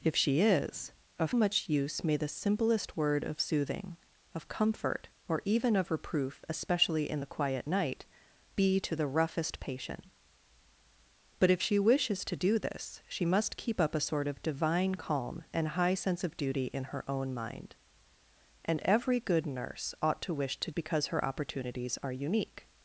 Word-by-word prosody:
If 160 - +2
she 140 +3 +5
is, 195 -8 +2 0.3
of 160 - +1
much 205 -5 +3
use 145 +1 0
may 155 -2 +3
the 150 0 -2
simplest 215 +3 +1
word 150 -1 +2
of 155 +2 -4
soothing, 165 +4 -1 0.4
of 165 - -8
comfort, 220 0 -1 0.2
or - - 0
even 230 +2 +3
of 185 -3 +1
reproof 145 -3 -3
especially 160 -2 +2
in 150 -2 -2
the 140 - -5
quiet 135 -2 -2
night 190 +6 -1 0.5
be 195 -1 +4
to 175 - -2
the 155 -2 0
roughest 160 +3 0
patient! 130 -2 -7 1.4
But 185 - +7
if 185 -1 +4
she 205 -1 +3
wishes 215 -2 +4
to - - -2
do 205 +5 +3
this, - - -7
she 180 - -2
must 190 +5 +2
keep 225 -5 -3
up 155 -2 +3
a 155 - +1
sort 145 -1 0
of 145 - -5
divine 165 +5 +1
calm 145 -8 -3
and 160 -1 +1
high 180 +3 +2
sense 180 -2 -1
of 175 -4 -3
duty 135 -2 -1
in 135 +1 -4
her 130 - -7
own 135 -1 -2
mind." 115 -3 -8 0.9
And 160 -2 0
every 240 +6 +4
good 175 -9 +1
nurse 130 -6 -5
ought 155 -1 +1
to 175 - -2
wish 140 -3 -2
to - - -1
because 160 -1 -1
her - - -1
opportunities 125 -3 -3
are 135 - -2
unique. 145 +12 -2
160 Hz, 175 wpm, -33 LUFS, 145-190 Hz, 1.4 s, But